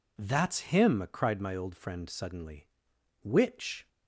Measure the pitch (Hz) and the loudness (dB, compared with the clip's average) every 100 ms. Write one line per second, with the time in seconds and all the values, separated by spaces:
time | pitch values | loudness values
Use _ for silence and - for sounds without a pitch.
0 | _ - 101 143 180 - - 175 226 110 | _ -10 0 0 0 -2 2 4 6 4
1 | 90 - 123 104 98 92 92 87 - 87 | -2 0 0 0 -2 -4 -6 -8 -10 -8
2 | 85 - 92 87 78 76 _ _ _ _ | -8 -8 -8 -8 -10 -14 _ _ _ _
3 | _ _ 101 147 254 - - - - _ | _ _ 2 4 4 -2 -12 -12 -16 _